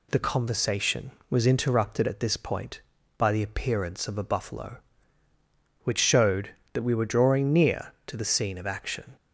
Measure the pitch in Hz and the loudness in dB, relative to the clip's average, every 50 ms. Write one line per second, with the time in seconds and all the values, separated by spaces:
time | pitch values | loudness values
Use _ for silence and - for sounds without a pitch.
0 | _ _ - 135 - - - 131 120 113 113 - - - 101 98 - - - - | _ _ -2 -2 -2 0 -2 -2 -2 0 -2 -2 -2 -2 -2 -2 -2 -2 -4 -4
1 | - 131 - _ _ _ - 123 110 127 131 123 - 139 123 117 104 - - - | -8 -12 -16 _ _ _ 0 2 4 4 4 4 2 2 2 2 2 0 -2 -2
2 | 110 - 101 - 120 113 - - - - - 92 101 - - - _ _ _ _ | -2 -2 -2 -4 -4 -4 -4 -4 -4 -6 -6 -6 -6 -10 -14 -18 _ _ _ _
3 | _ _ _ _ 117 107 107 110 104 104 - - - 131 117 101 95 85 92 - | _ _ _ _ 0 2 2 0 -2 -2 -4 -4 -2 0 -2 0 -2 -4 -6 -8
4 | - - 101 104 98 - 104 92 - - - - - - 123 - _ _ _ _ | -8 -6 -6 -6 -2 -2 -4 -4 -4 -8 -10 -10 -10 -10 -14 -16 _ _ _ _
5 | _ _ _ _ _ _ _ _ _ _ _ _ _ _ _ _ _ - 113 - | _ _ _ _ _ _ _ _ _ _ _ _ _ _ _ _ _ -4 0 0
6 | - - - 127 113 101 92 98 101 - - _ _ _ _ - 113 123 120 110 | 2 4 6 6 6 6 2 0 -4 -8 -14 _ _ _ _ -4 0 0 0 0
7 | 113 - - 117 127 131 135 139 139 139 147 170 165 123 - - - - _ _ | 0 0 2 4 4 4 4 2 2 2 4 4 4 4 2 -2 -8 -14 _ _
8 | _ - - 110 110 - - - 117 98 92 90 87 98 95 - - - - - | _ -12 -8 -6 -4 -2 -2 -2 -2 -4 -4 -6 -6 -6 -8 -6 -8 -10 -10 -10
9 | - - 131 _ _ _ | -12 -18 -20 _ _ _